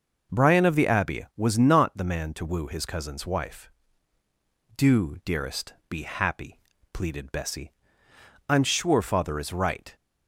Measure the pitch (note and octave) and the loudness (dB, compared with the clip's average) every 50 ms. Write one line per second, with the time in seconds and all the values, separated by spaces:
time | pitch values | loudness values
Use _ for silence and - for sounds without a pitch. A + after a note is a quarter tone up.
0 | _ _ _ _ _ _ F#2 A2+ C3 D3 E3+ F3+ F3+ F3+ D#3 D3+ - - A2+ G#2 | _ _ _ _ _ _ 0 4 4 6 6 6 4 4 4 4 2 4 2 2
1 | F#2+ - D2+ A#1 - _ _ - G#2+ A#2 G#2 A2+ B2 C#3 D#3+ D#3+ C3 - _ G2 | 2 0 -4 -8 -10 _ _ -2 0 0 4 6 6 6 8 6 4 2 _ -4
2 | F#2 F2+ F2 E2 D#2+ D#2 D2+ - F2 D#2 F2+ E2+ D2+ C#2 - D#2+ - - - E2 | -4 -2 -2 -4 -4 -6 -8 -8 -6 -4 -4 -4 -4 -6 -8 -8 -8 -6 -6 -8
3 | C#2+ D2+ C#2+ C#2 - - F#2 F2 C2+ - - - - _ _ _ _ _ _ _ | -8 -8 -12 -12 -8 -4 -4 -4 -4 -6 -12 -20 -20 _ _ _ _ _ _ _
4 | _ _ _ _ _ _ _ _ _ _ _ _ _ _ _ - C#3 C#3 B2+ A2+ | _ _ _ _ _ _ _ _ _ _ _ _ _ _ _ 2 4 4 4 4
5 | F2+ C#2+ D2 E2 _ - E2+ D2+ C2+ C2 - - - - - _ _ _ - D#2+ | 2 -2 -6 -10 _ -4 -4 -4 -4 -6 -8 -10 -12 -12 -18 _ _ _ -10 -8
6 | C#3+ - - - G2 F2 - - - C3 _ _ _ _ _ _ _ _ - - | -8 -10 -4 -2 -2 -2 -2 -6 -14 -18 _ _ _ _ _ _ _ _ -8 -6
7 | F#2 E2 D2 D2 C2+ C2 - C#3+ - - - C#2+ C#2+ - _ _ _ _ _ _ | -6 -6 -6 -8 -12 -8 -10 -8 -8 -8 -10 -10 -12 -14 _ _ _ _ _ _
8 | _ _ _ - - - _ _ _ - C#3+ C#3 C3+ - - - - F3 D#3 A#2 | _ _ _ -20 -20 -20 _ _ _ 0 2 2 2 2 0 -2 0 2 2 2
9 | F#2+ - G#2+ F#2 E2+ - D2+ D2 C#2+ - F2+ F2 F#2+ F2 - - _ - - _ | 2 0 -2 -2 -2 -2 -6 -6 -6 -6 -4 -2 -2 -2 -2 -6 _ -20 -20 _
10 | _ _ _ _ _ | _ _ _ _ _